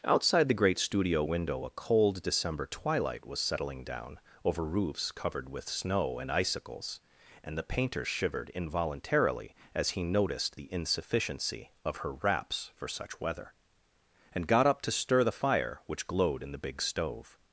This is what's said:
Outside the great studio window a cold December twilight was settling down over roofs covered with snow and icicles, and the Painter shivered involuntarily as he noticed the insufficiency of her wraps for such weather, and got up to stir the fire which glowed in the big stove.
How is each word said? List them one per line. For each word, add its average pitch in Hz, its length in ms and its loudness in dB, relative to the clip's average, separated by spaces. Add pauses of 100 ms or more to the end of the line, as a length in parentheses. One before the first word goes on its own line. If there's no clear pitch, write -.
Outside - 440 4
the 127 80 4
great 98 240 4
studio 90 440 2
window 76 440 0
a - 60 -8
cold 104 520 4
December 156 420 -2
twilight 98 640 -4
was - 140 -6
settling 69 420 -4
down 64 340 -8 (280)
over 85 180 2
roofs 80 480 0
covered 67 380 -4
with 67 180 -8
snow 80 520 0
and 65 120 -6
icicles, - 720 -4 (420)
and 78 140 -6
the 80 100 -4
Painter 127 380 -2
shivered - 460 -2
involuntarily 80 1040 0 (180)
as 80 160 0
he 92 120 -2
noticed 87 520 0
the 69 160 -12
insufficiency - 1000 -4 (120)
of 76 140 -2
her 71 160 -6
wraps 73 640 -2
for - 100 -8
such - 320 -8
weather, - 360 -4 (760)
and 87 160 -2
got 120 180 6
up 143 180 4
to - 80 -2
stir 127 340 4
the 113 80 2
fire 87 520 0
which - 220 -6
glowed 82 360 2
in 69 100 -8
the 73 120 -8
big 69 160 -6
stove. - 560 -4 (160)